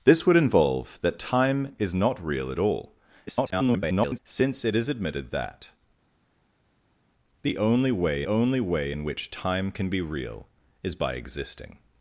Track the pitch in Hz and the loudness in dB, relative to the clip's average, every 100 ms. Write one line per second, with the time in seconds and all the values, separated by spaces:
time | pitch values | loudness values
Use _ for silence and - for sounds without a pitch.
0 | - - - 170 139 90 71 65 62 - | 8 6 6 4 6 6 4 0 -6 -2
1 | 85 - - 123 131 139 135 - 101 92 | -2 -2 -2 0 2 0 -6 -4 -2 2
2 | 107 127 82 67 65 65 101 71 - _ | 0 0 -4 -4 -4 0 0 0 -6 _
3 | _ - - - 131 95 131 113 80 92 | _ -18 -6 -4 -2 0 2 0 0 0
4 | - 123 - - 131 131 117 107 120 127 | 0 -2 -4 0 0 2 0 0 -2 -4
5 | 87 71 62 71 60 - - _ _ _ | -4 -6 -6 -6 -6 -12 -20 _ _ _
6 | _ _ _ _ _ _ _ _ _ _ | _ _ _ _ _ _ _ _ _ _
7 | _ _ _ _ 135 73 107 120 131 104 | _ _ _ _ -4 0 2 2 2 2
8 | 85 71 71 107 123 131 95 82 71 73 | 0 0 0 2 2 0 0 0 -2 -4
9 | 76 69 - - 92 92 95 - 92 92 | -4 -6 -8 -6 -2 -2 -4 -4 -2 -2
10 | 82 76 60 55 - _ _ _ 95 - | -2 -6 -6 -10 -16 _ _ _ -8 -4
11 | 65 64 57 69 67 - 50 - _ _ | -4 -4 -6 -6 -6 -8 -14 -20 _ _